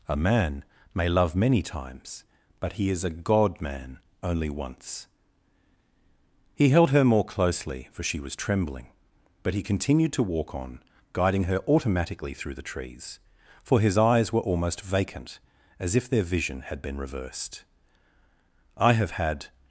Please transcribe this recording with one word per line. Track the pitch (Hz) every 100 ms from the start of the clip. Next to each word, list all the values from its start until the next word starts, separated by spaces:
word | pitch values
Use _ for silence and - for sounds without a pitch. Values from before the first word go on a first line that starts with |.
| -
A |
man | 71 85 117 82 71 - _ _
may | 92 87
love | 90 87
many | 92 120 117
times, | - - 65 65 - - _ _ _ _
but | 87
he | - 98
is | 90
a | 90 82
god | 82 107 104 82
man | 76 69 64 65 _ _
only | 90 85 78
once." | 71 65 64 - - - _ _ _ _ _ _ _ _ _ _ _ _ _ _
He | - 143
held | 160 165
her | 143
more | 131 110
closely, | - - 90 85 - 65 -
for | -
she | - 80
was | 69
trembling, | - - 98 80 65 60 _ _ _ _ _
but | 95
he | 95
continued | - 98 - 156 160
to | -
walk | 104 80 76
on, | 71 64 64 _ _ _
guiding | - 92 98
her | 90 92 -
automatically | 156 123 90 85 - 71
through | 69 -
the | 67 69
trees, | 69 64 62 - - _ _ _ -
for | - 123
his | 107 95
eyes | 113 120 113
were | 113
almost | 107 87 85 -
vacant, | 98 98 98 - 62 - _ _ _ _
as | 90
if | 117 -
their | 120
vision | 87 90 76 67
had | - 69
been | 71 69
reversed. | 67 67 65 - - - _ _ _ _ _ _ _ _ _ _ _ -
"I | 117
have | 113 98
had | - 80 73 - _ _